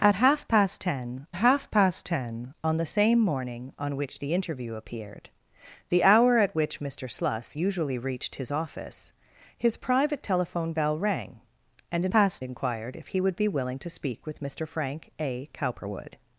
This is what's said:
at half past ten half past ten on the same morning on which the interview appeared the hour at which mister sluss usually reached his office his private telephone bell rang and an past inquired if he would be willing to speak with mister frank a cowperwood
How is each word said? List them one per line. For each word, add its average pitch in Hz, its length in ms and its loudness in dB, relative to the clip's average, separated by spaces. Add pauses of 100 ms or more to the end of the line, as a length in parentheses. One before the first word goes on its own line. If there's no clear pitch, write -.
at 208 120 6
half 262 320 2
past 208 340 4
ten 131 540 -4
half 214 340 2
past 190 360 2
ten 123 580 -4
on 160 140 2
the 165 80 0
same 220 340 4
morning 131 580 -2
on 143 180 -2
which 139 220 -4
the 147 140 -2
interview 127 440 -2
appeared 107 520 -10 (640)
the 180 120 4
hour 233 360 6
at 202 160 2
which 156 260 -2
mister 143 260 -6
sluss 123 520 -2
usually 165 420 0
reached 123 380 -4
his 127 160 -6
office - 600 -6 (460)
his 233 180 2
private 269 460 0
telephone 175 500 0
bell 151 240 0
rang 131 440 -2 (520)
and 175 140 0
an 185 80 0
past 202 340 4
inquired 123 540 -4
if - 140 -12
he 185 120 0
would 185 140 0
be 214 120 0
willing 135 320 -2
to - 100 -6
speak - 360 -4
with 151 160 -8
mister 151 240 -4
frank 147 540 -6
a 135 340 -4
cowperwood 101 600 -6 (240)